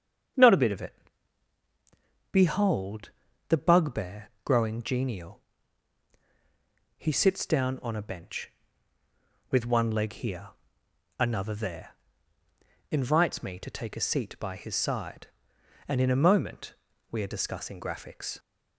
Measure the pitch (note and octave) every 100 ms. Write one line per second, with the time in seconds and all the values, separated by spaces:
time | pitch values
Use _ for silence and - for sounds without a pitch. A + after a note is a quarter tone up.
0 | _ _ _ - B3 F3+ A#2+ F#2+ F#2 _
1 | _ _ _ _ _ _ _ _ _ _
2 | _ _ _ F#3+ E3+ G3 G3+ A2 F#2+ G#2+
3 | - _ _ _ _ D3+ - F3 D3+ A#2
4 | F2+ G#2 - _ - B2 A2 A2+ A2+ B2+
5 | C3 G2 E2+ - _ _ _ _ _ _
6 | _ _ _ _ _ _ _ _ _ _
7 | - - F#3+ F#3 - C#3+ C3 C3 A#2+ A2
8 | G#2+ F2+ E2 - - _ _ _ _ _
9 | _ _ _ _ _ B2+ A#2 A#2+ A2+ G#2+
10 | G#2+ - A#2 F2 G2 _ _ _ _ _
11 | _ - A#2+ G#2+ G2+ G#2 G#2+ E2 - _
12 | _ _ _ _ _ _ _ _ _ D3
13 | B2+ D#3 E3+ - G#2 F#2 - - A2 -
14 | - C#3+ G#2+ - G2+ F#2 A2+ - - A#2+
15 | F2 - - _ _ _ _ - - B2+
16 | C3 C3 D#3+ G3+ G#2 - - _ _ _
17 | _ A2+ G2 G#2 - F#2+ - F#2+ F2+ E2+
18 | - - - - _ _ _